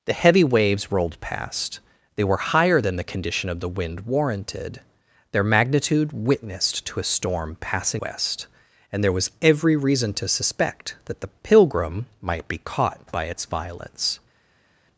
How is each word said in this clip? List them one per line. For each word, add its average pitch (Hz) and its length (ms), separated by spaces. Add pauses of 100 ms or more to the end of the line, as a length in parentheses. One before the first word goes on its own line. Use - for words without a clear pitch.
The - 80
heavy 175 300
waves 107 480
rolled 87 300
past; - 580 (360)
they 104 80
were 95 260
higher 165 320
than 95 140
the 87 80
condition 90 480
of 87 80
the 90 100
wind 87 300
warranted; 117 800 (500)
their 101 120
magnitude 139 680
witnessed 113 760
to - 120
a 95 40
storm 82 560
passing - 420
west, - 480 (460)
and 104 100
there 101 80
was 92 220 (100)
every 156 320
reason 135 400
to - 140
suspect - 680 (120)
that - 160
the - 60
"Pilgrim" 110 760 (140)
might 85 260
be 85 120
caught - 520
by 82 140
its 85 220
violence. - 760 (760)